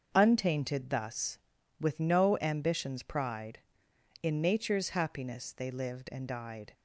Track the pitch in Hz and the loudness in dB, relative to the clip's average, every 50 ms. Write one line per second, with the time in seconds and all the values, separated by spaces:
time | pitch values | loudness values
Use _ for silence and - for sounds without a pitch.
0 | _ _ - 190 208 226 233 220 - 180 156 147 135 - 143 139 131 127 135 120 | _ _ 6 6 8 8 6 6 4 2 2 2 0 0 -2 -4 -2 -2 -2 -2
1 | 107 110 - - - - - _ _ _ _ _ _ _ _ _ 151 156 143 - | -2 -4 -6 -6 -6 -8 -8 _ _ _ _ _ _ _ _ _ -2 0 0 0
2 | 160 165 175 180 190 196 208 - - 156 151 151 143 165 170 - - 139 135 123 | 2 4 4 6 6 6 4 2 0 -2 -2 0 0 0 0 0 -4 -6 -8 -8
3 | - - - 151 135 123 113 107 110 110 117 - _ _ _ _ _ _ _ _ | -10 -6 -4 -2 -2 -2 -4 -6 -8 -12 -14 -16 _ _ _ _ _ _ _ _
4 | _ _ _ - - 160 151 151 156 175 208 220 - - 208 196 180 - - 185 | _ _ _ -4 -2 0 0 2 2 2 2 2 0 0 -2 -2 -2 -2 -2 -2
5 | 165 151 _ 143 127 127 120 123 - - - - 127 131 127 127 131 123 127 127 | -2 -2 _ -8 -8 -8 -8 -8 -10 -14 -8 -6 -6 -6 -4 -4 -4 -4 -6 -8
6 | 127 - - 131 131 127 127 120 117 117 113 110 107 - - _ | -10 -10 -8 -8 -6 -6 -6 -8 -8 -10 -10 -10 -12 -14 -16 _